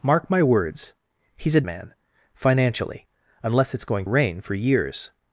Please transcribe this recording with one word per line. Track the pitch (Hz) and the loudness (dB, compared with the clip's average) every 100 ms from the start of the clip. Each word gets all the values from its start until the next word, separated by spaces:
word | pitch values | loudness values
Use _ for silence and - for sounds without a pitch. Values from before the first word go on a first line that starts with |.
Mark | 135 165 - | 2 0 0
my | 185 | 2
words; | 147 113 82 - - _ _ _ _ _ | 4 4 2 -8 -14 _ _ _ _ _
he's | 160 | 0
a | 156 | 0
man | 127 85 90 _ _ _ _ | 0 -10 -14 _ _ _ _
(financially) | _ 131 131 127 - 101 - _ _ _ _ | _ 2 4 2 0 -6 -8 _ _ _ _
unless | 113 123 131 | 0 2 0
it's | - | -4
going | - 101 | -4 -4
rain | 95 127 123 85 | 0 0 0 -4
for | - | -6
years." | 98 120 127 69 - - _ _ | -4 2 0 0 -8 -14 _ _